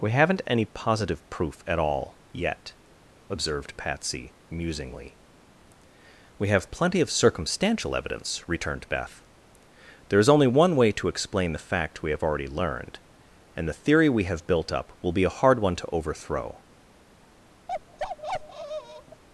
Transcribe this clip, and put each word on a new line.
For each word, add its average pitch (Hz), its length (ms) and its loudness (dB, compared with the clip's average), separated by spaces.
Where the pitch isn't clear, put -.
"We 107 80 -2
haven't 156 380 4
any 117 180 2
positive 104 640 -2
proof - 380 -4
at 87 100 0
all, 73 400 -2
yet," - 420 -6
observed 76 480 -6
Patsy, - 560 -8
musingly. 73 680 -8
"We 104 80 -2
have 101 240 2
plenty 180 300 0
of 127 100 2
circumstantial 113 840 2
evidence," - 540 -6
returned 76 400 -4
Beth. - 340 -6
"There 101 100 6
is 107 80 6
only 143 200 8
one 156 280 4
way 120 180 6
to - 140 -2
explain 90 440 -2
the 73 80 -6
fact - 420 -4
we 80 80 -4
have 76 140 -2
already 73 240 -2
learned, 71 500 -6
and 82 120 -4
the 76 60 -4
theory 151 360 4
we 113 140 2
have 87 240 -4
built 82 240 0
up 67 200 -4
will 92 80 0
be 92 120 2
a 87 60 2
hard 131 300 4
one 92 160 0
to - 160 -10
overthrow. 78 720 -6